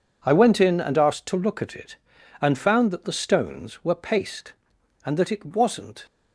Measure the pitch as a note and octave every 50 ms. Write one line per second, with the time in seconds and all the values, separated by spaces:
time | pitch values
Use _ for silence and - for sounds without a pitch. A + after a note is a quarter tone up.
0 | _ _ _ _ - C3 C#3+ F3 A#3 A#3+ G#3 - F#3+ F#3 F3 F3 - - C3+ D#3
1 | D3 D3 - - _ - - F#3 F3+ A3 - - A#2+ - - - - - - _
2 | _ _ _ _ - - - - D3+ D3 C#3 C3 - G3 G#3+ A#3+ A#3+ G#3 F3 -
3 | _ - D#3+ - - - G#3 E3 G#2+ D2 C2+ C#2 - - - - _ E2 E2+ -
4 | - - A2+ G2 - - - - - - - _ _ _ _ _ _ _ _ _
5 | _ C#3 D3 E3 F3+ - A3 G3+ - C#3+ E3+ G#3 A#3+ A3 - - - G#2 G#2+ -
6 | - _ _ _ _ _